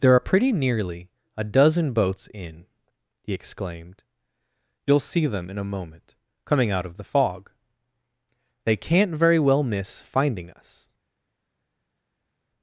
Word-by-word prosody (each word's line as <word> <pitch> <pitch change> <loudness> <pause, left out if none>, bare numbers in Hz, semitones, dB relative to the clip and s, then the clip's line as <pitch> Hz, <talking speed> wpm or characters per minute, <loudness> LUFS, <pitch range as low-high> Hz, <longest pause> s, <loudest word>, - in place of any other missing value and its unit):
"There 130 -1 +8
are 125 - +8
pretty 240 - +2
nearly 105 - -2 0.2
a 110 - -4
dozen 145 +8 +4
boats 95 -5 -1
in," 85 -4 -13 0.5
he - - -6
exclaimed; 85 0 -8 0.8
"you'll 145 +1 +5
see 165 +3 -1
them 95 -10 -3
in 95 - -10
a 100 - -4
moment 90 -5 -10 0.3
coming 130 -7 +2
out 90 -2 -1
of 90 +2 -12
the 100 - -14
fog. 110 -10 0 1.2
They 110 - +3
can't 175 - +2
very 165 +1 +5
well 140 -1 +4
miss 100 -6 -5
finding 120 -12 -2
us." - - -24
110 Hz, 135 wpm, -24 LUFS, 95-145 Hz, 1.2 s, There